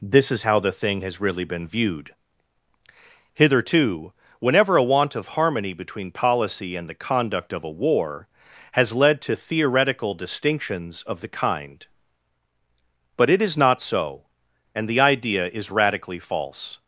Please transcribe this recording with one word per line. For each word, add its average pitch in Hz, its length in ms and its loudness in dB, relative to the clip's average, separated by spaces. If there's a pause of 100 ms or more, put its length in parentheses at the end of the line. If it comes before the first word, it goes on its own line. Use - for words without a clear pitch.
This 127 300 4
is 117 120 -2
how 107 180 4
the 95 120 0
thing 98 300 -4
has 92 180 -8
really 90 260 -2
been 85 220 -8
viewed 92 460 -4 (1300)
hitherto, 123 720 2 (300)
whenever 180 340 4
a 139 80 6
want 139 320 2
of 104 120 -6
harmony 131 460 -2
between 90 380 -10
policy 107 640 -2
and 85 140 -8
the 82 40 -12
conduct 110 600 -4
of 80 100 -6
a 80 80 -8
War 87 560 -2 (460)
has 117 200 2
led 143 280 4
to 113 160 -2
theoretical 135 760 0
distinctions 90 960 -4
of 90 140 -6
the 98 80 -12
kind. 76 580 -4 (1300)
But 123 140 4
it 185 120 4
is 151 160 0
not 131 240 4
so, 76 420 -4 (520)
and 110 140 -4
the 117 120 0
idea 113 460 2
is 98 240 -8
radically 101 480 0
false. - 580 -8 (120)